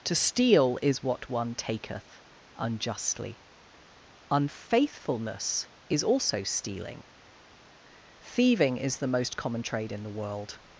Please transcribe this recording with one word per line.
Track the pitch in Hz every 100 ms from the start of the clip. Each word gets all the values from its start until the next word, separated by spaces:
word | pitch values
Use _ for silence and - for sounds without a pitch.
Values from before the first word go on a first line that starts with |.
To | -
steal | 170 - - 247 185 131 123
is | 143 131
what | 131 123 -
one | 123 117
taketh | 117 - 113 - 107 - - - - - -
unjustly. | 117 110 120 107 - - 104 - - - - - - - - - -
Unfaithfulness | 143 143 - - 233 294 - - 120 113 101 - - - - -
is | 151
also | - 262 - 104
stealing. | - - - 95 90 - - - - - - - - - - - - -
Thieving | - - 247 220 139 127
is | 135 -
the | 135
most | 127 123 -
common | 123 117
trade | - 113 110
in | 104
the | 107
world. | 104 104 104 104 - -